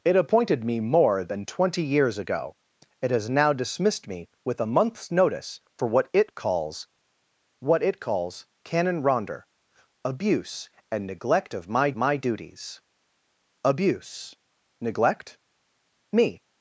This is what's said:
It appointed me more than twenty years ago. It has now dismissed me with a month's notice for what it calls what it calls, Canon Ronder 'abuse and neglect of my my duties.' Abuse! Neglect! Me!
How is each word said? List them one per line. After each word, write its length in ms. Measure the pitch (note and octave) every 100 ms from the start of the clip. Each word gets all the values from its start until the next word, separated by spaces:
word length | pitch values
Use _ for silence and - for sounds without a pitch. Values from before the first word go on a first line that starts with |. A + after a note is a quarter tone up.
It 120 | E3+
appointed 480 | F#3 E3+ A3 A#3+ C#3
me 160 | A2+ A#2
more 440 | A2 E3 C3+ F#2+
than 220 | F2 G2+
twenty 380 | G#2 - F#3 F3+
years 340 | D3+ C#3+ C3 G2+
ago. 380 | F#2 F2 C2+ _ _ _ _ _
It 80 | B2+
has 180 | B2 G#2+
now 240 | C3+ D3
dismissed 540 | C#3 B2 - G3+ - B2
me 220 | F2+ E2+ _
with 160 | - A#2+
a 60 |
month's 460 | A2 C3+ A3+ A3+ -
notice 480 | E3+ F3+ E2+ - - _ -
for 100 | A#2+
what 220 | A#2+ -
it 220 | F#3 G#3+
calls 540 | - A2 F2+ D#2 - - _ _ _ _ _ _ _
what 240 | C3 E3
it 160 | F3 F#3+
calls, 480 | - G2 F2 - - _
Canon 400 | - E3 F3+ F3
Ronder 400 | C3+ B2 G2+ C2+ _ _ _ _ _ _
'abuse 680 | C3 C3+ G#3 C#3 - - - _ _
and 140 | A2
neglect 480 | F#2+ F#2 A#2 E3 -
of 160 | G#2+ F2
my 220 | A#2 C#3+ A2+
my 220 | C3 D3
duties.' 640 | C3 G#2 D#2+ - - - _ _ _ _ _ _ _ _
Abuse! 720 | C3+ C#3 F#3+ G2 - - - - _ _ _ _
Neglect! 580 | A#2 G#2+ A#2+ G#3+ - - _ _ _ _ _ _ _
Me! 320 | G#3+ F#3 E2+ _ _